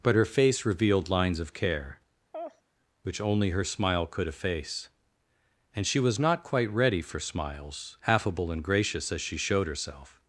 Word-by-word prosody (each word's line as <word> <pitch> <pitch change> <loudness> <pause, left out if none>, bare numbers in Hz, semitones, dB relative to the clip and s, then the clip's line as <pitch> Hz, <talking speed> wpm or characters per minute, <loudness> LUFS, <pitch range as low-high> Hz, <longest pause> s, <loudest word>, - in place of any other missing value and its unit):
But 120 -3 +5
her 110 0 +6
face 135 0 +3
revealed 100 -4 +2
lines 90 -2 +2
of 80 -2 -8
care, 70 -5 -3 1.0
which - - -6
only 105 -2 +1
her 100 +2 0
smile 90 -3 0
could 90 0 -4
efface, 80 -1 -5 0.9
and 100 - -3
she 140 - +3
was 125 -4 +2
not 165 +4 +3
quite 120 -6 0
ready 115 -6 +3
for - - -8
smiles, 75 -1 -7
affable 95 -6 +2
and 80 -1 -5
gracious 100 +4 +1
as - - -3
she - - -4
showed 95 -3 +1
herself. 75 -2 -8
95 Hz, 165 wpm, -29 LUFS, 85-110 Hz, 1.0 s, her